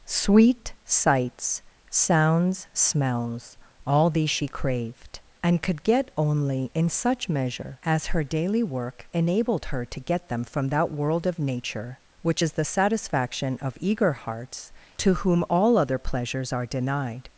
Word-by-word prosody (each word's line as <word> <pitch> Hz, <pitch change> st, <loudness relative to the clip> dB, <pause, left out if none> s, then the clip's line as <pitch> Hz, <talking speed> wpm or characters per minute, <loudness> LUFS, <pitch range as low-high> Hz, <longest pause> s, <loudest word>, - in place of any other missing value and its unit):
Sweet 225 Hz, +4 st, +5 dB
sights, 125 Hz, -2 st, +2 dB, 0.3 s
sounds, 175 Hz, +3 st, +3 dB
smells, 120 Hz, -5 st, +1 dB, 0.3 s
all 150 Hz, +4 st, +5 dB
these 155 Hz, -2 st, 0 dB
she 145 Hz, -1 st, 0 dB
craved, 125 Hz, -3 st, -6 dB, 0.2 s
and 175 Hz, -1 st, +2 dB
could 165 Hz, -3 st, -3 dB
get 255 Hz, +4 st, +2 dB
only 145 Hz, -4 st, 0 dB
in 165 Hz, +1 st, +1 dB
such 245 Hz, +5 st, -1 dB
measure 130 Hz, -3 st, -4 dB
as 160 Hz, -2 st, +1 dB
her 165 Hz, -4 st, -1 dB
daily 170 Hz, -, -1 dB
work 130 Hz, -, -6 dB
enabled 175 Hz, +4 st, +1 dB
her 125 Hz, -4 st, -5 dB
to 140 Hz, -, -11 dB
get 175 Hz, +6 st, -3 dB
them 120 Hz, -1 st, -4 dB
from 135 Hz, +3 st, -3 dB
that 155 Hz, +4 st, +1 dB
world 155 Hz, +3 st, -1 dB
of 180 Hz, -2 st, -1 dB
nature 125 Hz, -3 st, -5 dB, 0.2 s
which 165 Hz, 0 st, +1 dB
is 160 Hz, -3 st, +1 dB
the 155 Hz, -, -1 dB
satisfaction 145 Hz, -, -1 dB
of 135 Hz, -3 st, -5 dB
eager 200 Hz, +1 st, +2 dB
hearts 120 Hz, -1 st, -9 dB, 0.2 s
to 195 Hz, -, +4 dB
whom 175 Hz, -2 st, +1 dB
all 215 Hz, +7 st, +5 dB
other 130 Hz, -8 st, +2 dB
pleasures 130 Hz, 0 st, -5 dB
are 125 Hz, -1 st, -2 dB
denied. 130 Hz, 0 st, -4 dB
150 Hz, 150 wpm, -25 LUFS, 130-175 Hz, 0.3 s, Sweet